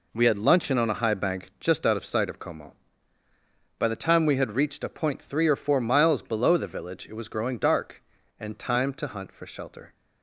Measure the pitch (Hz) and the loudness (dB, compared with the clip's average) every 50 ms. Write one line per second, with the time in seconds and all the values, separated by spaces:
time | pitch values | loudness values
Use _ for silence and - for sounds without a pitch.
0 | _ _ _ 113 120 117 107 101 104 131 165 175 - - 131 123 117 113 104 - | _ _ _ 2 4 4 4 4 4 4 4 4 4 0 0 0 2 0 0 0
1 | 117 110 107 95 101 95 92 92 - - _ _ - 165 160 - - 117 107 98 | 0 0 0 0 -2 -4 -4 -4 -8 -14 _ _ 0 0 0 2 2 0 0 0
2 | - - - 113 104 87 82 _ - 90 80 78 78 - _ _ _ _ _ _ | -2 -2 0 0 0 0 -4 _ -10 -12 -10 -12 -14 -16 _ _ _ _ _ _
3 | _ _ _ _ _ _ _ _ _ _ _ _ _ _ _ _ 120 113 117 - | _ _ _ _ _ _ _ _ _ _ _ _ _ _ _ _ 0 0 0 -2
4 | - 165 170 165 160 156 139 127 135 113 104 123 147 147 - - - 160 _ - | 0 2 2 4 4 2 2 2 0 0 0 -2 -2 -2 -2 -8 -8 -8 _ -2
5 | - 151 135 - - - - 151 165 160 143 - - - 143 135 120 113 127 143 | -2 -2 -2 -4 -10 -6 -2 0 2 2 0 0 2 0 2 2 2 2 4 4
6 | 156 165 151 127 - _ 113 107 113 151 175 156 104 90 90 90 82 87 95 - | 4 4 2 0 -2 _ -2 2 4 2 4 2 0 -4 -6 -8 -6 -8 -10 -10
7 | - - 107 110 113 - - 110 113 127 127 104 - 151 160 113 - - - - | -12 -10 -10 -10 -10 -6 -4 -4 -2 -2 -2 0 0 0 0 0 -2 -8 -18 -20
8 | _ _ _ _ _ _ _ _ 107 107 104 - - - 120 123 131 139 135 - | _ _ _ _ _ _ _ _ -10 -10 -8 -8 -4 -2 0 0 0 -2 -4 -6
9 | - 123 - 101 95 - _ - - - - - 87 82 - - - - _ _ | -8 -8 -6 -8 -10 -10 _ -16 -16 -12 -10 -10 -10 -10 -12 -16 -18 -18 _ _
10 | _ _ _ _ | _ _ _ _